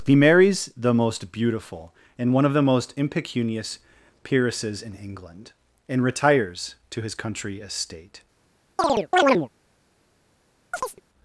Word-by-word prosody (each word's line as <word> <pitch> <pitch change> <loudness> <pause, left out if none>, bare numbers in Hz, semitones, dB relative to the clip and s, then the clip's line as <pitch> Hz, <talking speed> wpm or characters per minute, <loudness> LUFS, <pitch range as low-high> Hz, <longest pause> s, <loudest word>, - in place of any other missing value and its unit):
He 140 - +6
marries 180 +7 +6
the 120 0 +1
most 115 -5 -1
beautiful 110 -7 -5 0.2
and 125 0 0
one 135 +1 +4
of 145 -1 +3
the 150 - +4
most 130 -3 +2
impecunious 125 - -4 0.5
peeresses 115 -5 -1
in 110 -4 -15
England 95 -1 -17 0.4
and 130 -1 -1
retires 125 -9 +1
to 115 - -8
his 110 -2 -7
country 105 -2 -8
estate. 95 -3 -9
115 Hz, 105 wpm, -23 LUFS, 100-135 Hz, 0.5 s, He